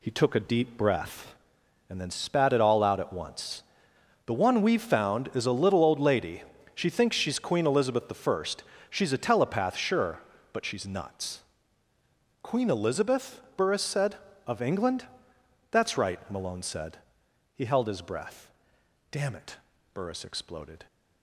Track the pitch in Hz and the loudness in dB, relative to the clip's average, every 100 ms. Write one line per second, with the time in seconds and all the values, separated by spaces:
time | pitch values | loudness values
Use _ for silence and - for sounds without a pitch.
0 | - - 147 113 101 117 120 - 104 87 | -6 2 2 2 0 0 0 0 0 2
1 | - - - - _ _ _ _ _ 92 | -4 -12 -18 -20 _ _ _ _ _ -10
2 | 90 - - 143 135 123 107 107 104 95 | -8 -8 -2 2 4 6 6 6 4 2
3 | - 92 80 - - - _ _ _ _ | -2 -8 -10 -10 -12 -12 _ _ _ _
4 | _ _ - 117 226 247 208 233 - 113 | _ _ -6 2 4 4 4 2 2 2
5 | 101 107 131 127 120 123 185 190 160 147 | 2 0 -2 -2 0 2 4 6 6 4
6 | 143 123 87 87 - - - - 175 - | 2 2 -2 -12 -16 -20 -20 -4 -2 2
7 | 240 - 156 135 - 175 156 143 127 120 | 2 2 -2 -4 -2 2 4 4 2 -2
8 | - - - 90 - - - - - - | -4 -4 -2 -2 -4 -10 -14 -20 -12 -4
9 | 180 131 - 226 139 - 92 - - 180 | 0 0 2 2 2 0 -2 -4 -2 0
10 | 90 78 - - _ 113 - 101 98 95 | -2 -4 -16 -20 _ -10 -8 -8 -8 -8
11 | 69 _ - - _ _ _ _ _ _ | -8 _ -12 -12 _ _ _ _ _ _
12 | _ _ _ _ - 233 240 117 107 139 | _ _ _ _ -4 0 2 2 2 2
13 | 214 254 - - - - 190 202 - 208 | 0 0 -2 -18 -14 -2 0 0 -2 0
14 | 202 - - - - 113 123 190 247 254 | 0 -2 -20 -14 -8 -2 0 2 0 0
15 | - - _ _ _ _ _ 226 226 - | -8 -20 _ _ _ _ _ 0 2 0
16 | 98 90 - 98 92 90 - 87 78 - | 0 -2 -8 -6 -6 -6 -8 -8 -8 -12
17 | _ _ _ _ _ - 117 135 110 95 | _ _ _ _ _ -8 0 0 0 -6
18 | 87 82 76 - - _ _ _ _ _ | -8 -10 -10 -18 -20 _ _ _ _ _
19 | _ 143 143 90 - - _ _ _ - | _ -6 -6 -6 -14 -20 _ _ _ -10
20 | 87 82 92 - - 82 73 80 - _ | -10 -10 -12 -12 -10 -12 -12 -18 -20 _
21 | _ _ | _ _